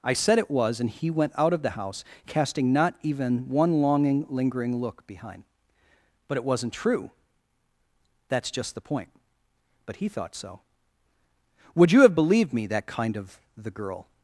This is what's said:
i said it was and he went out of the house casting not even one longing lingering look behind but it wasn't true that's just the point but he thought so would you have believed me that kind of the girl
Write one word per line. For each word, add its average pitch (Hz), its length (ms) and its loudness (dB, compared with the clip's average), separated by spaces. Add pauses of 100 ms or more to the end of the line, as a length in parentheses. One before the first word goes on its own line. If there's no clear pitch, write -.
i 127 100 0
said 220 260 2
it 202 120 -4
was 120 280 0
and 120 100 -2
he 160 200 -6
went 156 280 -2
out 160 160 2
of 165 80 -4
the 131 100 -4
house 98 320 -10 (220)
casting 135 480 0
not 160 280 2
even 131 480 -4
one 151 320 2
longing 143 480 2
lingering 123 480 -4
look 120 300 -8
behind 95 360 -16 (840)
but 139 100 -6
it 117 60 -6
wasn't 123 300 -2
true - 380 -2 (1160)
that's 123 220 -4
just - 240 -8
the 104 60 -12
point - 280 -8 (760)
but - 120 -12
he 202 100 -6
thought 98 280 -8
so 98 260 -16 (1120)
would 170 160 8
you 247 120 10
have 208 120 8
believed 165 400 2
me 110 140 -2
that 104 180 -4
kind 113 300 -4
of 98 240 -12 (180)
the 107 140 -10
girl 95 360 -10 (160)